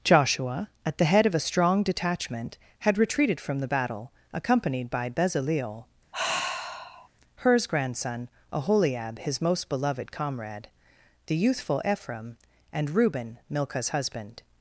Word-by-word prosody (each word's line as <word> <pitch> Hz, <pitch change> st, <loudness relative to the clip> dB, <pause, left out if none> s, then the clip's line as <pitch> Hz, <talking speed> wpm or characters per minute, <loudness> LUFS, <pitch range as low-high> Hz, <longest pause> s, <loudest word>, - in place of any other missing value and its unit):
Joshua, 140 Hz, +1 st, +4 dB
at 160 Hz, -, -3 dB
the 175 Hz, -, +5 dB
head 210 Hz, +7 st, +7 dB
of 215 Hz, -, 0 dB
a -, -, +4 dB
strong 180 Hz, +6 st, +3 dB
detachment, 175 Hz, -, -3 dB, 0.2 s
had 210 Hz, -1 st, +3 dB
retreated 225 Hz, -, +3 dB
from 140 Hz, -1 st, -4 dB
the 135 Hz, -, -3 dB
battle, 125 Hz, -3 st, -2 dB, 0.2 s
accompanied 165 Hz, -, +1 dB
by 125 Hz, 0 st, -2 dB
Bezaleel, 140 Hz, -, -1 dB, 1.5 s
Hur's 245 Hz, -2 st, +5 dB
grandson, 125 Hz, -, -3 dB, 0.2 s
Aholiab, 135 Hz, -, +1 dB
his 145 Hz, -4 st, -3 dB
most 175 Hz, +1 st, +1 dB
beloved 140 Hz, -2 st, -3 dB
comrade, 115 Hz, -8 st, -6 dB, 0.6 s
the 155 Hz, -, -1 dB
youthful 190 Hz, -, +1 dB
Ephraim, 120 Hz, -, -4 dB, 0.3 s
and 150 Hz, -1 st, -2 dB
Reuben, 130 Hz, -, +1 dB
Milcah's 135 Hz, -4 st, -2 dB
husband. 120 Hz, -6 st, -5 dB
145 Hz, 125 wpm, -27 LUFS, 125-180 Hz, 1.5 s, head